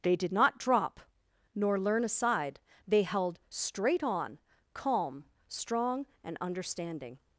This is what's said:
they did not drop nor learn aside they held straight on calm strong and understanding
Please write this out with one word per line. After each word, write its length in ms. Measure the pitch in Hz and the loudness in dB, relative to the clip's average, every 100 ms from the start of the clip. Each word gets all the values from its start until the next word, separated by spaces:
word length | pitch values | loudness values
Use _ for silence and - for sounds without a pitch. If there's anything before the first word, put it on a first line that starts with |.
they 120 | 180 | 4
did 180 | 180 175 | 2 2
not 260 | 190 269 - | 4 2 2
drop 420 | 247 240 165 - - _ _ _ _ | 2 2 2 -8 -20 _ _ _ _
nor 260 | 208 202 196 | -2 2 2
learn 240 | 196 220 | 2 0
aside 560 | 226 - 240 202 143 - _ - - | 0 0 0 0 -2 -8 _ -20 2
they 160 | 208 | 4
held 360 | 175 196 180 170 _ | 4 0 0 -4 _
straight 540 | - - - 220 349 | -8 -6 0 0 2
on 380 | 277 185 120 139 _ _ _ | 0 -2 -4 -10 _ _ _
calm 520 | - 269 233 156 135 - _ _ | -6 -2 0 -2 -8 -16 _ _
strong 580 | - - 233 247 254 277 _ | -12 -4 -2 0 -2 -8 _
and 120 | - 165 | -10 -6
understanding 800 | 180 180 175 - 170 160 127 131 _ | -6 -6 -6 -6 -6 -8 -10 -14 _